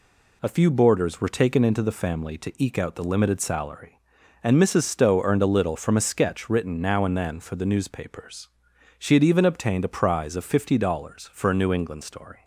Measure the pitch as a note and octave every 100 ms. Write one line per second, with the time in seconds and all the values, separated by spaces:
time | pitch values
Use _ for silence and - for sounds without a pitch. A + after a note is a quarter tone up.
0 | _ _ _ _ A2 - E3+ B2+ A#2+ G2+
1 | F2 - G2 - B2+ C3+ A#2 A2 A2 -
2 | F#2 E2 D#2 D#2 - - C3 A2 F2 -
3 | F2 G2 G2+ F#2+ - D#2 D2 - - _
4 | _ _ _ _ A#2+ C3+ F#3+ F3+ - -
5 | A2+ F#2 G2 G2+ G2 G2 E2+ D#2+ - A2
6 | - - A#2 - - A2+ F#2 E2 F#2+ G2+
7 | G2 F#2 F2 D#2+ - F2+ F#2 G2+ F#2+ -
8 | - - - - - _ _ _ _ _
9 | - C#3+ D#3 E3+ F3+ E3+ A#2 F#2 F2 -
10 | G2 E2+ D2+ F2 - C#3+ - B2+ G2 D#2+
11 | D#2+ - - - G2+ F#2 F#2+ F2+ D#2+ D2+
12 | - - - -